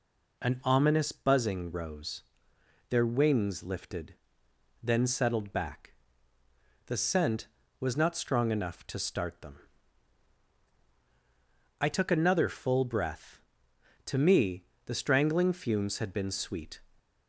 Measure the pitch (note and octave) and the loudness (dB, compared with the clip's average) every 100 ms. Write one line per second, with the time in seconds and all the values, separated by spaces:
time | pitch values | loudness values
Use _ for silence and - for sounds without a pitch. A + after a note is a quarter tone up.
0 | _ _ _ _ B2 B2+ C3 C3 D3 D#3 | _ _ _ _ -2 -2 2 4 4 2
1 | D3 - - C3+ A2+ F#2+ F2 F2 E2 D2+ | 0 -2 2 4 2 -2 -4 -6 -6 -8
2 | D2+ - _ _ _ _ _ _ _ B2 | -10 -12 _ _ _ _ _ _ _ 2
3 | A#2 A#2+ D3+ C3 G2+ F#2 F#2+ F#2 - F2+ | 2 2 4 4 0 -4 -6 -8 -6 -10
4 | D#2+ - _ _ _ _ _ _ A#2 A#2 | -10 -18 _ _ _ _ _ _ -2 0
5 | B2 - A#2+ A2+ G#2 G2+ D#2+ - - _ | 0 0 0 0 -2 -4 -4 -10 -20 _
6 | _ _ _ _ _ _ _ _ - A#2+ | _ _ _ _ _ _ _ _ -8 -4
7 | - F#3 D3+ A2 - _ _ _ C3 B2 | 0 0 2 0 -6 _ _ _ -4 0
8 | E3 - - B2+ A#2 G#2+ F2+ - - F#2+ | -2 -2 -2 0 2 0 -2 -8 -12 -8
9 | - - F2 - D2+ C#2+ - _ _ _ | -6 -4 -6 -8 -18 -18 -20 _ _ _
10 | _ _ _ _ _ _ _ _ _ _ | _ _ _ _ _ _ _ _ _ _
11 | _ _ _ _ _ _ _ _ D3+ - | _ _ _ _ _ _ _ _ -2 0
12 | F#3 D#3+ E3+ F#3 A2 - C3 B2+ C3 A2+ | 0 2 4 4 2 0 0 0 2 0
13 | E2 D2+ - - _ _ _ _ _ _ | -2 -6 -18 -20 _ _ _ _ _ _
14 | - C3+ D#3 F#3+ G2 F#2 _ _ - A#2+ | -6 0 4 4 4 -4 _ _ -8 -6
15 | - C3+ D3+ E3 F3+ F3 - G#2 G2+ - | 2 2 4 2 0 0 0 0 0 -4
16 | G#2 G2 G2 - - F#2 D#2 - - _ | -4 -4 -4 -6 -6 -8 -8 -18 -20 _
17 | _ _ | _ _